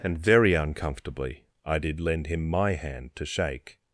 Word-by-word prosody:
And 90 Hz, -3 st, -2 dB
very 105 Hz, +2 st, +7 dB
uncomfortably 70 Hz, -4 st, -5 dB, 0.2 s
I 80 Hz, 0 st, +1 dB
did 75 Hz, +1 st, -4 dB
lend 80 Hz, -2 st, -2 dB
him 80 Hz, -1 st, -3 dB
my 95 Hz, +4 st, +2 dB
hand 65 Hz, -6 st, -9 dB
to -, -, -7 dB
shake. -, -, -4 dB
80 Hz, 170 wpm, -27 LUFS, 75-85 Hz, 0.2 s, very